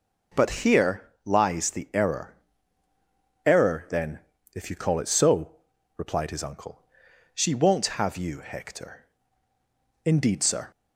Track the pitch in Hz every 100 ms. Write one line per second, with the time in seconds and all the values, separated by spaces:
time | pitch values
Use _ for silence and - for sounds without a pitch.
0 | _ _ _ - 131 - 233 196 92 98
1 | - _ 98 101 101 85 - 92 - 101
2 | 98 71 - _ _ _ _ _ _ _
3 | _ _ _ _ - 175 107 80 - 85
4 | 80 78 _ _ _ - - 87 - 82
5 | - - 147 98 78 _ _ _ _ -
6 | 82 85 78 - 71 73 - - _ _
7 | _ _ _ - - 123 170 180 - -
8 | 101 90 90 73 - - - - - -
9 | _ _ _ _ _ _ _ _ _ _
10 | 165 160 123 95 - 60 - _ _